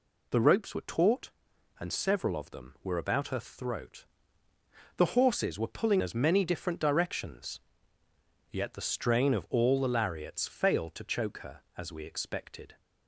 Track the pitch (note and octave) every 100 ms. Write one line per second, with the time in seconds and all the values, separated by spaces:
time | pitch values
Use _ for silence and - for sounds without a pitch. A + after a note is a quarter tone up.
0 | _ _ _ A#2+ B2 G#3 - - - -
1 | F3+ B3 - _ _ _ _ - F2 -
2 | - G3 G#2 E2 D2 C2+ B1 - F#2 F2
3 | D#2+ A#2+ C#3+ B2+ - - B2+ G2 - -
4 | - _ _ _ _ _ _ - - -
5 | E3+ B3 C4 - F#2+ E2+ A2 - A3 G3
6 | F2+ A2 D3 F#3+ F3 F3 - E3+ D3+ D3
7 | F3 - E2 A#1+ - - _ _ _ _
8 | _ _ _ _ _ F#2+ G2 - - -
9 | B2 A#2 C#3 A2 - A#2+ A#2+ C3+ C3 A#2+
10 | G2+ D#2+ D#2 - - - G3 C3+ E2 -
11 | - - G#2+ - D2 C#2 _ - F2 D#2
12 | D2+ - - G2 - - D2 - _ _